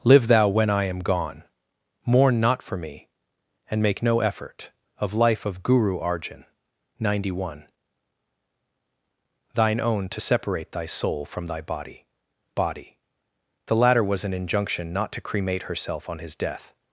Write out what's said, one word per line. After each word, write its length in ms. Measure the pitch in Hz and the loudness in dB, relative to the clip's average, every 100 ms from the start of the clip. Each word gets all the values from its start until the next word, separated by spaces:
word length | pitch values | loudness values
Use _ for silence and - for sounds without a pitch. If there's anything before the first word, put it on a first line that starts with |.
Live 240 | 120 135 117 | 8 8 8
thou 200 | 113 104 | 4 6
when 200 | 101 107 | 4 2
I 180 | 101 | 2
am 160 | 98 92 | 0 -2
gone, 420 | 90 92 78 76 - _ _ _ _ _ - | -2 -2 -2 -8 -20 _ _ _ _ _ 2
mourn 320 | 123 135 120 | 4 6 4
not 240 | 117 127 | 2 0
for 120 | - | -6
me, 340 | 95 80 71 _ _ _ _ _ _ _ | -8 -8 -12 _ _ _ _ _ _ _
and 140 | 110 | 0
make 180 | 107 101 | 0 0
no 180 | 117 117 | 0 2
effort 520 | 107 - 69 - - _ _ _ | 0 -4 -16 -16 -20 _ _ _
of 140 | 101 | -4
LIFE 320 | 107 117 113 | 2 2 2
OF 160 | 104 92 | -4 -4
GURU 380 | 107 127 107 90 | 2 4 4 0
ARJAN 460 | 85 87 - 71 - _ _ _ _ _ | -2 -4 -6 -14 -20 _ _ _ _ _
ninety 440 | 110 104 95 90 | -2 0 -2 -4
one 220 | 90 76 - _ _ _ _ _ _ _ _ _ _ _ _ _ _ _ _ _ _ | -6 -8 -18 _ _ _ _ _ _ _ _ _ _ _ _ _ _ _ _ _ _
thine 260 | - 110 113 | 0 2 2
own 300 | 113 107 95 | 0 -2 -4
to 120 | - | -6
separate 520 | - 120 - 87 - | 0 0 0 -4 -4
thy 140 | 90 | -8
soul 400 | 82 - 98 76 | -6 -2 -2 -4
from 220 | 73 - 87 | -6 -8 -6
thy 140 | 80 | -8
body 460 | 78 78 71 - _ _ _ _ _ | -6 -8 -8 -16 _ _ _ _ _
body. 420 | - 85 76 71 _ _ _ _ _ _ _ - | -2 -2 -4 -16 _ _ _ _ _ _ _ -2
The 80 | |
latter 280 | 113 123 123 | 2 4 4
was 200 | 101 98 | 0 -2
an 100 | 101 | -4
injunction 600 | 92 90 104 101 - 85 | -6 -2 -2 -2 -6 -4
not 180 | 90 107 | -4 -4
to 80 | - | -8
cremate 420 | - 104 95 92 | -6 -4 -2 -4
herself 460 | - 85 - 78 - | -4 -6 -4 -6 -8
on 100 | 80 | -10
his 180 | 82 - | -10 -6
death. 360 | 87 71 - _ _ | -6 -6 -16 _ _